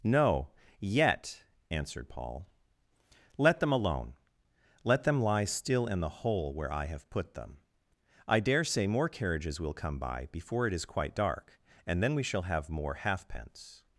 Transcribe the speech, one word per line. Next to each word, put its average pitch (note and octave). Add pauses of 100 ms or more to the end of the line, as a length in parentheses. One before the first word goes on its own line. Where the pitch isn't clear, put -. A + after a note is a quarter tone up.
'No, G#2+ (300)
yet,' A2+ (260)
answered D2
Paul; B1 (880)
'let D#3+
them D3+
alone D#2 (720)
let B2
them C#3+
lie G#2
still B2
in G2
the D#2+
hole E2
where D2
I D2
have D2
put -
them. B1 (680)
I A2+
dare C3
say G#2+
more B2+
carriages D#2+
will D2+
come D2
by B1+
before A#2
it G#2
is E2
quite -
dark, - (260)
and F2
then C3+
we C#3
shall G2
have E2
more D2
halfpence.' - (160)